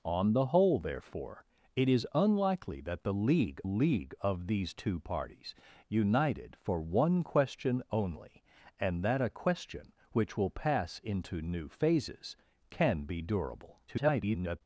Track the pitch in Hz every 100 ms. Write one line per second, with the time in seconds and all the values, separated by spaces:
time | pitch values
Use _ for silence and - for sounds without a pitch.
0 | 82 87 104 117 131 170 196 127 78 65
1 | - - - - _ _ _ - 131 123
2 | - 151 202 208 196 185 - 69 71 87
3 | 101 98 110 170 92 69 95 101 156 113
4 | 67 - 98 92 90 107 87 - 110 87
5 | - 82 64 - - - - - _ 107
6 | 104 120 151 107 - - - 85 80 95
7 | 160 180 160 151 135 - 131 123 - 110
8 | 95 80 - - _ - - _ 98 87
9 | 98 135 120 - - 175 - - - _
10 | _ 117 107 - 95 - 151 135 85 -
11 | 104 98 - 85 80 87 73 - 151 165
12 | - - - - _ _ _ - 160 82
13 | 73 85 85 104 69 60 - - - -
14 | 147 139 98 110 90 87